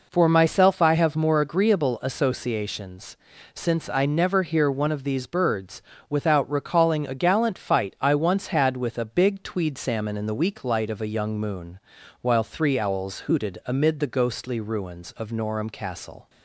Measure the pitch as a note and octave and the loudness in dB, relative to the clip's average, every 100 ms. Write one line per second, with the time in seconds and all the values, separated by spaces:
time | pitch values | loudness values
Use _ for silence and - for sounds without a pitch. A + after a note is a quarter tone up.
0 | _ F3 E3 E3 E3 - F#3+ - D#3+ E3 | _ 2 4 6 4 6 4 6 2 4
1 | E3 D#3+ D#3 D#3 D3 F3 A3 G3 C#3+ A#2 | 2 2 2 2 2 2 2 4 2 0
2 | C3 - C3+ A#2+ B2+ A2 G#2 - G2 F#2 | -4 0 0 0 -2 -2 -4 -8 -10 -14
3 | - - _ - - - - E3 - C3+ | -18 -20 _ -20 -20 -6 -2 -2 -2 0
4 | C#3+ D3+ F3+ F#3+ F3 D#3+ D3 C3+ D3+ D3+ | 2 2 2 2 2 2 2 2 0 0
5 | C3 C3+ B2 F3+ E3+ G#2 F#2+ - - - | -2 -4 -2 0 0 0 -6 -18 -20 -20
6 | _ D3 D#3+ D3+ B2+ C#3+ - E3+ E3 D#3 | _ 0 4 2 2 -4 0 2 4 2
7 | D3 C3 E3+ G3+ A#3 F#3 - D3 G2+ _ | -2 0 2 2 0 -4 0 0 0 _
8 | C#3 D3 E3 G3 - E3 C3+ B2+ A#2+ A#2+ | 0 2 2 0 0 2 2 0 -4 -4
9 | A2 F3 G3 G3 - F3+ D#3 C3+ - A2+ | -2 2 2 0 -8 -2 -2 -2 -4 -2
10 | G#2 G#2 G#2+ G#2+ F#3 - B2+ A2+ G#2+ G#2+ | -2 -2 -2 0 -2 -2 -2 0 -2 -4
11 | G#2+ G#2+ G#2+ G#2+ G#2+ F#2+ E2+ F2+ _ - | -4 -2 -2 -2 -4 -6 -10 -16 _ -20
12 | - _ B2 A#2 A2 - D#3 B2+ G#2 G2 | -20 _ 0 0 0 -2 0 2 0 -2
13 | G2 - - D#3 G#2 F2+ - C3 D#3 D#3 | -4 -8 -2 -2 -2 -6 -6 0 0 0
14 | C#3 C3 B2 - - A#2+ G#2 G#2+ F#2 F2 | -4 0 -2 -2 -6 -6 -4 -4 -6 -10
15 | F2 - G#2+ A2+ G#2+ A2 G#2+ - G2 F2 | -14 -10 -6 -4 -2 -4 -6 -6 -8 -8
16 | - - _ _ | -14 -16 _ _